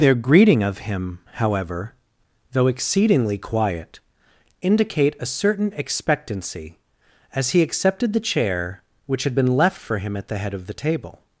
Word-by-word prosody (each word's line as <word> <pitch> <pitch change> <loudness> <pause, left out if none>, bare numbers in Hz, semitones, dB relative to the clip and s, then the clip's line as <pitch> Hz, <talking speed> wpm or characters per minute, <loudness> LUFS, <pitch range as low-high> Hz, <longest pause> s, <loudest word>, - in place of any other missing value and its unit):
Their 135 -3 +7
greeting 135 - +7
of 100 0 -3
him, 90 -4 -6
however, 95 -3 -3 0.6
though 130 -1 +3
exceedingly 130 - +2
quiet, 100 -5 -3 0.6
indicate 185 -8 +2
a 125 - -6
certain 205 +10 0
expectancy, 100 - -4 0.6
as 135 -1 0
he 175 - +5
accepted 190 +7 +1
the 225 - +1
chair 95 - -2 0.2
which 135 -1 -2
had 140 -3 -1
been 125 -2 +3
left 180 +7 +3
for 110 -2 -4
him 100 +1 -6
at 100 - -9
the 105 - -5
head 100 -1 -5
of 90 -2 -10
the - - -9
table. 160 +2 -5
125 Hz, 155 wpm, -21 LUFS, 100-160 Hz, 0.6 s, Their